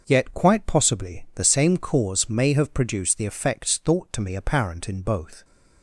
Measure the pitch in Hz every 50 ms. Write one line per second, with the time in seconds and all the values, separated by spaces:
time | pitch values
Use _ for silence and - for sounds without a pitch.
0 | _ - 139 127 - - - - - 175 214 208 - - - 160 - - - 95
1 | 95 90 87 98 - - - - 95 - - 139 143 170 185 175 - - - 139
2 | 110 95 95 - - - 107 113 131 143 143 143 151 - - - 127 110 113 101
3 | 92 - - - 110 101 - - - 143 120 - - - - - _ 156 165 180
4 | - _ - - 104 92 92 95 - - - 143 113 90 85 85 - - 95 95
5 | 92 - 110 87 78 - - - _ _ _ _ _ _ _ _